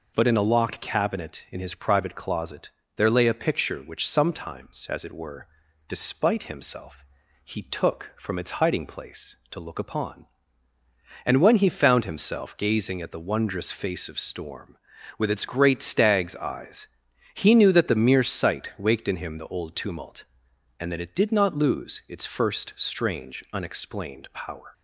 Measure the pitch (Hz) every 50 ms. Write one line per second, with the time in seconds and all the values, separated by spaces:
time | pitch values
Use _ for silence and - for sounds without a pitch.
0 | _ _ _ - 117 123 117 107 104 107 117 120 113 110 - - - - - 110
1 | 101 104 - 92 82 80 - - - _ - 92 92 90 - _ - - 101 98
2 | 92 92 - - - 98 90 82 82 80 76 71 - - _ _ _ _ _ -
3 | 107 110 113 123 120 117 113 - - 160 147 - - - 87 69 69 78 82 -
4 | - - - 151 147 170 165 - - - 69 64 64 - - - - - - 76
5 | - 85 90 82 80 76 71 71 - _ _ _ _ _ _ _ _ _ - -
6 | - - - _ - 165 214 220 - - 78 69 - - - - - - - -
7 | - _ _ _ _ _ _ _ _ - - 220 - _ - - - 160 - -
8 | - - _ _ - - 95 90 90 - - - 160 170 143 87 76 - - 76
9 | 67 64 - - - - - _ _ _ - 92 82 80 - - 104 - - 156
10 | 127 80 - - 73 _ _ _ _ _ _ _ _ _ _ _ _ _ _ _
11 | _ _ - - - - 127 135 156 214 247 196 196 190 - - - 135 123 123
12 | 113 110 80 76 - - 87 71 - - - - 104 104 110 107 95 - 95 90
13 | 85 80 - 82 82 92 107 110 113 101 87 90 82 - - - - 95 90 -
14 | - - 76 - - - - - 80 73 67 64 - - - _ _ _ - -
15 | - - - _ 110 101 104 101 - - 127 131 139 139 135 135 - - - -
16 | 117 107 101 95 90 82 - - - 73 65 - - - - - - _ _ _
17 | _ _ _ _ _ _ _ - - 202 240 233 214 190 175 175 - - 120 107
18 | 113 123 135 135 123 - - - - 110 82 69 - - - - 101 107 117 107
19 | - 101 92 82 90 82 78 78 78 - 92 90 85 80 _ - - 101 87 78
20 | 69 - _ - - _ _ _ _ _ _ _ _ _ _ _ 90 87 87 82
21 | 87 - _ - 208 214 220 208 202 196 - 147 151 139 95 69 - - - -
22 | _ _ - - - - - - 120 107 104 - - - - - - - - -
23 | 120 107 90 73 65 65 - - - _ - 98 90 85 - - - _ - 104
24 | 87 73 67 67 67 - _ - - - 76 - - - _ _